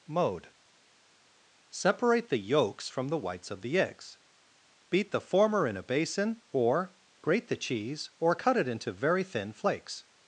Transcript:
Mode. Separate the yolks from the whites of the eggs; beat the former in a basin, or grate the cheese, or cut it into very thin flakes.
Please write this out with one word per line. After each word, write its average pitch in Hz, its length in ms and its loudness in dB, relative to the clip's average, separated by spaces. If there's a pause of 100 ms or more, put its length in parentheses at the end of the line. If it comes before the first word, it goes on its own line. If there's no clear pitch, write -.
Mode. 151 420 -2 (1200)
Separate 233 600 2
the 131 80 0
yolks 107 520 0
from 131 180 -4
the 156 100 -2
whites 92 340 -8
of 95 100 -10
the 131 180 -2
eggs; - 380 -4 (720)
beat 196 220 0
the 120 100 0
former 202 440 4
in 104 120 -2
a 92 60 -8
basin, 196 580 -2 (100)
or 135 460 2 (240)
grate - 260 0
the 123 80 -2
cheese, 123 540 -6 (100)
or 165 160 4
cut 247 240 2
it 165 100 2
into 113 240 -4
very 151 320 0
thin 110 300 -4
flakes. - 520 -4 (220)